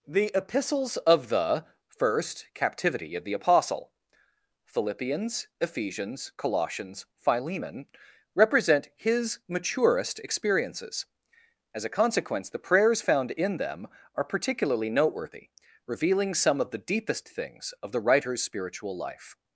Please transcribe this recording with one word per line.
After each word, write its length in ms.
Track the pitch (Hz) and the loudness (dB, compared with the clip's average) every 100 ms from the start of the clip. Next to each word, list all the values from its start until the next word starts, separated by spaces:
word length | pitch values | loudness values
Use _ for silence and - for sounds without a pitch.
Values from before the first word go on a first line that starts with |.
| - | 0
The 240 | 170 208 | 0 2
Epistles 640 | 196 185 254 269 285 254 - | 0 0 -2 0 -2 -2 0
of 320 | - 165 117 | 4 4 4
the 340 | 107 82 135 - _ _ | 0 2 0 -4 _ _
(first) 600 | _ 123 127 170 - - | _ 2 2 -2 -12 -16
captivity 600 | - 139 - 175 131 78 | -2 -2 0 -2 -2 -6
of 80 | 87 | -8
the 100 | 92 | -4
Apostle 580 | 101 - 175 - - - _ _ _ _ _ _ _ | -2 6 6 6 -6 -6 _ _ _ _ _ _ _
(Philippians, 840 | _ - 104 101 127 151 226 - - _ | _ -2 -2 -4 -4 -4 -4 -6 -10 _
Ephesians, 680 | 170 - 104 90 101 131 - - | -6 -4 -6 -4 -8 -8 -12 -6
Colossians, 680 | 135 98 82 - 95 98 - | -2 0 -2 -4 -10 -12 -18
Philemon) 680 | _ - 120 143 180 78 98 143 - - _ _ | _ 0 0 -2 -8 -8 -10 -14 -20 -20 _ _
represent 560 | 175 214 262 170 147 - | 4 6 6 4 4 4
his 440 | _ 220 240 233 - - | _ 0 0 -2 -8 -6
maturest 680 | 180 175 - 220 92 - - | -4 -2 2 4 4 -2 -8
experiences. 880 | - - 208 190 101 - - - - _ _ _ _ _ _ | -6 -4 0 0 -2 -8 -10 -10 -12 _ _ _ _ _ _
As 100 | 110 | -8
a 40 | 104 | -4
consequence 600 | - 233 226 - 104 - | 2 2 2 0 -6 -4
the 80 | - | -12
prayers 460 | - 185 220 226 | 2 4 6 2
found 260 | - 143 123 | 2 2 0
in 280 | - 190 190 | -2 -2 -2
them 300 | 73 78 101 - - | -4 -6 -12 -16 -10
are 80 | - | -6
particularly 680 | 143 190 - 254 156 117 110 | -2 -2 -2 -2 0 0 2
noteworthy, 600 | 120 156 95 80 - - _ _ _ | 2 2 0 -10 -12 -20 _ _ _
revealing 480 | - 117 165 190 196 | -8 -2 2 2 0
some 260 | 180 165 143 | 2 2 2
of 120 | 120 | -2
the 120 | 107 | -4
deepest 460 | - 214 - 127 - | -2 -2 -2 -6 -6
things 420 | - 71 58 - - | -10 -10 -10 -14 -12
of 80 | 101 | -6
the 100 | 117 | -2
writer's 400 | 107 139 123 123 | 4 4 2 -6
spiritual 560 | - 107 92 - 104 92 | -4 -6 -6 -6 -8 -6
life. 380 | 69 67 - - _ | -8 -10 -20 -20 _